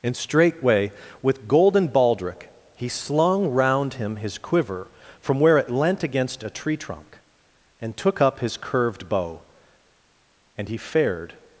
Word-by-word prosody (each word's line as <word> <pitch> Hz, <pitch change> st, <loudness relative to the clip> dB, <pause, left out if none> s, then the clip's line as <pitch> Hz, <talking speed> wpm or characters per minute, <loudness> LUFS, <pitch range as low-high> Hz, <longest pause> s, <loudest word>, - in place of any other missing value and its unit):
And 120 Hz, +1 st, -3 dB
straightway 150 Hz, -11 st, +2 dB, 0.3 s
with 135 Hz, 0 st, -1 dB
golden 185 Hz, +4 st, +5 dB
baldric 115 Hz, -10 st, +1 dB, 0.3 s
he 125 Hz, -, -7 dB
slung 165 Hz, +7 st, +1 dB
round 130 Hz, +1 st, +1 dB
him 110 Hz, -4 st, -6 dB
his 105 Hz, -1 st, -8 dB
quiver 95 Hz, -, -2 dB, 0.3 s
from 140 Hz, -1 st, -1 dB
where 160 Hz, 0 st, +7 dB
it -, -, -3 dB
leant 165 Hz, +9 st, 0 dB
against 130 Hz, -3 st, -3 dB
a -, -, -7 dB
tree 155 Hz, 0 st, -4 dB
trunk, 85 Hz, -, -14 dB, 0.6 s
and 115 Hz, -1 st, -9 dB
took 195 Hz, 0 st, -1 dB
up 135 Hz, -2 st, +3 dB
his 115 Hz, -2 st, -4 dB
curved 120 Hz, -2 st, -3 dB
bow. 85 Hz, -4 st, -4 dB, 1.1 s
And 105 Hz, 0 st, -8 dB
he 115 Hz, -, -5 dB
fared 90 Hz, -, -2 dB
130 Hz, 145 wpm, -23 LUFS, 110-155 Hz, 1.1 s, where